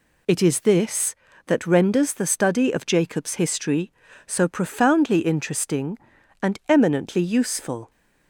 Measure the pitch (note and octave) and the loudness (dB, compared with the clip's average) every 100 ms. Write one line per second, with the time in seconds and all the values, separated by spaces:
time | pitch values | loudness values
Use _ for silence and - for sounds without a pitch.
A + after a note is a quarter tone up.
0 | _ _ - F3 F3+ D3 G#3+ F3+ A3 - | _ _ -2 2 2 2 2 2 0 -4
1 | - - _ - - - E3+ F3 F#3+ A#3+ | -6 -8 _ -20 -4 -4 2 4 4 2
2 | C#4+ - F#3 - G3 G3 B3+ E3+ - F3 | 0 -2 -6 0 0 2 -2 -2 -2 -2
3 | E3 - - - E3+ - - D3 F#3 _ | 0 -6 -8 -4 -4 -2 -2 -2 -4 _
4 | _ - - - - - F3+ - B3 D#4+ | _ -20 -10 -2 -2 -2 -6 0 2 4
5 | C#4 F3+ E3 D#3+ - D3+ - C#3+ C#3 G#3+ | 2 2 0 -2 -4 -8 -4 -6 -6 -10
6 | _ _ _ _ G3 G3 - D4+ G3 C#3 | _ _ _ _ -6 -6 2 4 4 0
7 | D#3+ F#3 F3 A#3 A#3+ - - A#2+ A2+ _ | -2 -4 0 0 -2 -6 -8 -12 -12 _
8 | _ _ | _ _